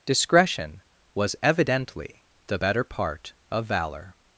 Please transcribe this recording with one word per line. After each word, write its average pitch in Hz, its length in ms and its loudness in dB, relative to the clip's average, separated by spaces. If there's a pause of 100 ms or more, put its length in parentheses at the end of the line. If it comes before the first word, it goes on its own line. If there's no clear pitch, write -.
Discretion 131 720 2 (320)
was 101 300 0
evidently 131 800 0 (240)
the 101 100 -2
better 101 300 0
part - 480 -6 (180)
of 110 160 -4
valor. 90 480 -4 (220)